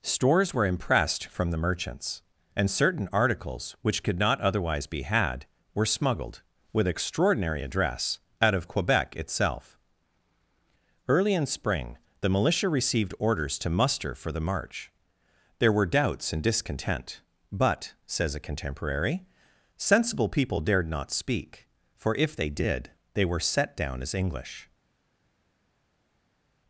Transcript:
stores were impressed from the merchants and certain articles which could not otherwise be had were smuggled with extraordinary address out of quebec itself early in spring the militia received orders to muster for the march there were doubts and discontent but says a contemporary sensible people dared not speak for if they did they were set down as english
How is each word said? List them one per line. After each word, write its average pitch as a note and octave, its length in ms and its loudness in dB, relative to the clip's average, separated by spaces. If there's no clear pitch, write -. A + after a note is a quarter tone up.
stores F3 480 2
were A#2 140 2
impressed F2+ 600 2
from E2+ 240 -2
the E2 80 0
merchants F2 640 -4
and G2 160 2
certain C#3+ 420 0
articles G2 720 -2
which G#2+ 180 0
could F2+ 160 -2
not G#2 240 2
otherwise E2+ 460 0
be C#2+ 160 -6
had D#2 420 -2
were G#2+ 100 2
smuggled F2+ 560 -2
with G#2+ 140 4
extraordinary F2+ 760 0
address C2+ 560 -2
out G#2+ 140 4
of E2+ 120 -2
quebec F#2+ 480 0
itself - 640 -4
early G3 280 4
in D#3+ 100 2
spring C2+ 540 -4
the G2 80 2
militia A#2 400 2
received A#2 500 0
orders F2 400 0
to - 100 -2
muster F2 460 0
for - 160 -6
the D2+ 80 -4
march D#2+ 500 -4
there A2+ 140 6
were G2+ 240 4
doubts A#2+ 340 0
and D#2+ 100 0
discontent - 800 -2
but G2+ 420 0
says D2+ 280 -2
a D2 100 -8
contemporary D2 800 -4
sensible G3+ 540 2
people B2+ 320 0
dared F2+ 280 2
not D2 220 -4
speak - 560 -6
for A2 180 0
if D3+ 220 0
they D#2+ 120 0
did C#2+ 420 -2
they G2+ 100 4
were F2 160 0
set - 340 -2
down C2 260 -4
as - 140 -6
english E2+ 540 -4